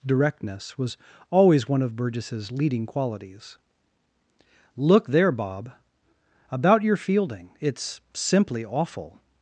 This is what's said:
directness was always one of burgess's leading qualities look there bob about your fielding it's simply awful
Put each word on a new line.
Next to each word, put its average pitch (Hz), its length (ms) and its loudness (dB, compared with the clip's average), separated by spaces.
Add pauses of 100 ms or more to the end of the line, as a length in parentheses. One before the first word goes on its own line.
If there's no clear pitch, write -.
directness 131 720 -2
was 127 200 -6 (320)
always 175 380 6
one 135 140 0
of 117 140 -4
burgess's 117 560 -6
leading 127 340 -2
qualities 104 720 -8 (1160)
look 170 340 4
there 165 240 4
bob 107 400 -8 (800)
about 180 320 4
your 214 140 2
fielding 135 640 -2
it's - 420 -6 (120)
simply 180 500 0
awful 110 560 -6 (220)